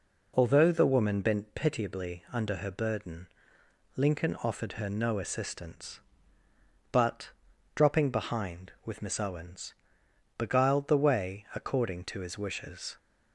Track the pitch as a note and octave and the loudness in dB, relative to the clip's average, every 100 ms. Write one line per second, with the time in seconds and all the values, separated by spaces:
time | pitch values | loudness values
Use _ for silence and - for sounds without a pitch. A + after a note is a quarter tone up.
0 | _ _ _ - A#2+ C#3 E3+ E3 D3 C3 | _ _ _ 2 6 6 6 6 4 6
1 | G#2 G2+ G#2 G#2 G#2 - D#3 - G#2 F#2+ | 4 2 2 0 -2 -2 -2 0 -4 -4
2 | F2+ F2 - A#2+ G#2 F#2 G2 F#2+ A2 G#2+ | -6 -8 -6 -4 -2 -2 -4 -2 -2 -2
3 | - F2 F2+ _ _ _ _ _ _ - | -6 -10 -12 _ _ _ _ _ _ 0
4 | C#3+ D3 E3 - A#2 - G#2+ - G#2 G#2 | 0 2 -2 -2 -4 -2 -6 -6 -4 -2
5 | A#2 G#2 F2 - G2+ - E2 - - - | 0 -2 -4 -6 -6 -8 -12 -12 -16 -18
6 | _ _ _ _ _ _ _ _ _ B2+ | _ _ _ _ _ _ _ _ _ 2
7 | A#2 - - _ - _ _ - D3+ - | 2 0 -18 _ -20 _ _ 2 4 4
8 | C#3+ A#2+ - A#2 F#2+ E2+ F#2 - - G#2 | 2 0 -2 -2 -4 -8 -14 -12 -10 -8
9 | G2+ - G2+ F2 F2 F2 - _ _ _ | -6 -4 -4 -6 -12 -14 -16 _ _ _
10 | _ _ _ - A2+ B2+ C3+ C#3+ C#3+ D3 | _ _ _ -8 0 2 4 2 2 4
11 | D3 A#2 F#2 G2 - - - C3+ A2 F2+ | 6 4 0 -8 -10 -10 -2 0 0 -4
12 | - G2+ F2+ - G2+ - - F2+ - - | -6 -6 -8 -6 -6 -6 -10 -12 -14 -14
13 | _ _ _ | _ _ _